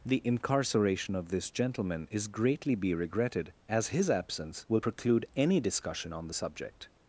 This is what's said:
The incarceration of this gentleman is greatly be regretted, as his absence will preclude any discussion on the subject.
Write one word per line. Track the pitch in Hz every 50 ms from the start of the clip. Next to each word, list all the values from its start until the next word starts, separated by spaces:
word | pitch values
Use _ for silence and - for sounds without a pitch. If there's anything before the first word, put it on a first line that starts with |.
| -
The | 123 131 - -
incarceration | 120 120 113 - - 135 139 127 - - 110 104 98 95 95 - - 98
of | 92 87 85
this | 95 92 - -
gentleman | - - 120 131 127 - 101 90 87 80 80 -
is | - 107 104
greatly | 107 98 107 113 127 143 - - 147 123
be | 101 92 92 87
regretted, | 82 87 82 - 107 120 123 - 92 80 - - _ _ -
as | 107 113 107 -
his | - 160 196 180
absence | 120 90 - - - - 80 78 78 - -
will | - 113
preclude | 110 - 117 - - - 120 117 113 113 - -
any | 135 139 165 196 175
discussion | 117 98 - - - - 80 - - 82 82
on | 82 82
the | 80 82
subject. | - - 80 76 - 60 52 - - - - _ _ _